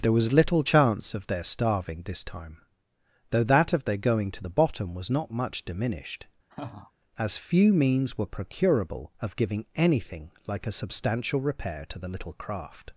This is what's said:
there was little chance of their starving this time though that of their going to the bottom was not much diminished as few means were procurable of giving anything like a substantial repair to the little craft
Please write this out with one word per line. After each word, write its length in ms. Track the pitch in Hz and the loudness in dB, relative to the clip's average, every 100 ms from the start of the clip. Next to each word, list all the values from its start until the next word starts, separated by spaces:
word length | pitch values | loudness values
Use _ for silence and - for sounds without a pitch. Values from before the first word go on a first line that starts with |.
there 100 | 117 | 4
was 220 | 113 113 | 4 6
little 300 | 139 - 170 | 4 4 2
chance 520 | 143 156 131 104 - | 4 6 6 2 -2
of 140 | 104 - | -4 -4
their 160 | 92 | -4
starving 600 | 85 - 117 101 90 82 | -2 0 2 0 -2 -8
this 200 | 90 90 | -6 -6
time 380 | - 85 80 78 _ _ _ _ _ _ _ | -6 -10 -12 -18 _ _ _ _ _ _ _
though 120 | 117 | 0
that 300 | 113 139 170 | 6 6 6
of 100 | 156 | 0
their 140 | 120 101 | 0 0
going 340 | 123 113 98 | 2 2 0
to 140 | - | -6
the 60 | 90 | -4
bottom 440 | 90 160 - 95 | 2 2 0 -6
was 160 | 87 90 | -6 -2
not 220 | 135 - | -2 -2
much 340 | 113 123 - | -6 -6 -6
diminished 640 | - 87 123 82 - - - _ _ - 127 104 - _ _ - | -8 -4 -4 -4 -10 -14 -16 _ _ -14 -12 -14 -20 _ _ -6
as 220 | 110 - | -2 -2
few 340 | - 175 208 | 2 4 6
means 460 | 190 135 131 131 - | 6 4 2 0 -4
were 80 | 104 | -6
procurable 880 | - 98 - 190 135 90 64 69 _ | -6 -10 0 2 2 0 -8 -12 _
of 160 | 113 - | -8 -2
giving 300 | 107 107 - - | -2 -2 -6 0
anything 560 | 170 135 - 82 78 _ - | 2 2 -2 -14 -14 _ -8
like 180 | 101 - | -6 -4
a 60 | |
substantial 680 | - 95 - 117 117 - 139 | -6 -4 -2 -2 -2 -2 -2
repair 460 | 139 139 92 76 - | -2 -4 -8 -8 -10
to 140 | 90 | -10
the 80 | 90 | -8
little 240 | 92 85 | -8 -10
craft 540 | - - 98 71 - - | -10 -8 -8 -10 -16 -20